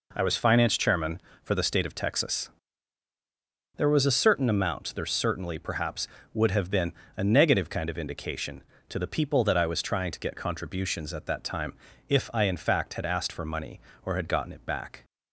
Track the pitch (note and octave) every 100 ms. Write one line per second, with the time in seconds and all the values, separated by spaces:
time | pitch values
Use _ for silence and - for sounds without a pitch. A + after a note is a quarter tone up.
0 | _ - F#2+ - A#2 A#2+ A#2 - - F2+
1 | D#2+ E2 - - - F#2 - F#2+ E2 -
2 | - - - - - _ _ _ _ _
3 | _ _ _ _ _ _ _ - D3 D3
4 | C3+ - A3 - B2+ G#2 F2+ D2 - -
5 | E2+ - A#2 G2 F2 D#2+ - F2+ E2+ -
6 | - - - G#2+ A2 G2 F2+ G2 E2+ -
7 | - - G2+ A#2 D#3+ G#2+ E2 F2+ D#2+ E2
8 | D2+ C#2+ - C#2 - C#2+ - - _ -
9 | F2 - D3 C#3 G#2 F2 E2 E2+ - G2
10 | F2+ - F2 - - E2+ D2 F#2+ F#2+ -
11 | D#2+ D#2+ - D2+ - E2+ D2+ - - -
12 | _ C3+ - A#2 G2+ F2 - F#2 - -
13 | F2 F2+ - - D#2 D#2 C2+ - - -
14 | - F2+ E2+ D#2 A#1+ D#2 - C#2+ - -
15 | _ _ _